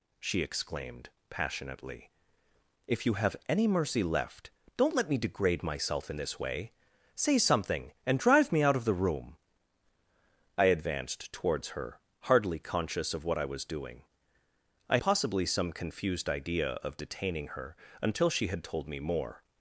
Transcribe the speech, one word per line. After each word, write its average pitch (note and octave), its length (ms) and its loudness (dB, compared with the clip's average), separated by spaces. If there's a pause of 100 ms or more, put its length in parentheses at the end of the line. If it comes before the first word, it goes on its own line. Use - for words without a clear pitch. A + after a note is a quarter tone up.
(180)
she - 220 -2
exclaimed, C2 680 -6 (200)
passionately. C2 800 -8 (760)
"If - 180 -2
you A#2 80 4
have G2+ 220 2 (120)
any G#3 200 2
mercy D#3+ 360 2
left, D#2+ 460 -2 (260)
don't D4+ 200 2
let G#3 140 2
me C#3+ 80 2
degrade F#2+ 440 2
myself D2 480 -2
in D2+ 80 -4
this C#2+ 220 -6
way! C2 320 -4 (440)
Say D4 220 2
something, F#2+ 560 2 (120)
and C3 120 2
drive C4 340 6
me D#3 120 4
out C#3+ 120 6
of A#2 100 -2
the G#2+ 100 4
room!" D2 420 0 (1200)
I G2+ 80 6
advanced D#2 680 0
towards D#2 380 -2
her, C2 300 -8 (220)
hardly G#2 360 4
conscious E2 560 -2
of D2+ 100 -6
what E2 140 0
I D2 80 0
was C2+ 200 -6
doing. C2 380 -8 (880)
I - 120 4
possibly F#2+ 460 2
some F2 260 0
confused F2+ 560 -4
idea D2 440 0 (100)
of D2 140 -6
detaining D#2 520 -6
her C2+ 280 -10 (260)
until E3 260 2
she G#2 200 0
had F2 140 -4
told D2+ 260 -6
me C#2+ 100 -6
more. D2 440 -2 (180)